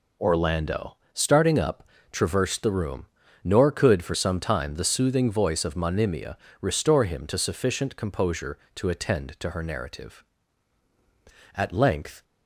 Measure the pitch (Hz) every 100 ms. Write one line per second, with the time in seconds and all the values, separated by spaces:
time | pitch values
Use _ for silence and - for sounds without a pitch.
0 | _ _ - 85 85 80 76 - - _
1 | _ - - 143 160 147 73 - - _
2 | _ - 95 95 92 - 117 95 78 65
3 | - _ _ _ - 104 147 - 135 95
4 | - 82 98 92 - 101 71 76 87 -
5 | 131 127 127 104 92 80 87 80 85 95
6 | 110 76 57 - - - 98 - - 151
7 | 104 71 80 92 - - 127 - 135 -
8 | 104 - 92 82 69 76 _ - 92 85
9 | - 82 69 - 87 87 80 69 62 -
10 | 57 - _ _ _ _ _ _ _ _
11 | _ _ _ _ - - 98 85 135 76
12 | - - _ _